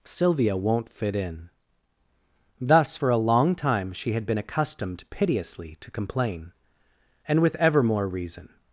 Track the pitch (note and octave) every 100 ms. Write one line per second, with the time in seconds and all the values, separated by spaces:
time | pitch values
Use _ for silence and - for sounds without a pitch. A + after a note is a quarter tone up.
0 | - - F3 D#3 A2 F#2+ G2+ A#2 A2+ -
1 | G#2 G2+ F#2 E2 E2+ _ _ _ _ _
2 | _ _ _ _ _ _ B2+ D#3+ D3 -
3 | C3 A#2+ A2+ A#2 D#3 F3+ D3 A2 F#2+ F#2
4 | A#2+ A2 G#2+ A2 - - D3+ - F#2+ F2+
5 | - - G3 A#2 E2+ - E2 D#2+ - -
6 | G2+ C3 A#2+ E2+ E2 _ _ _ _ _
7 | _ _ - D#3 E3 - E3 D3+ A#2 G#2+
8 | G2 F#2 F2 - D#2 _ _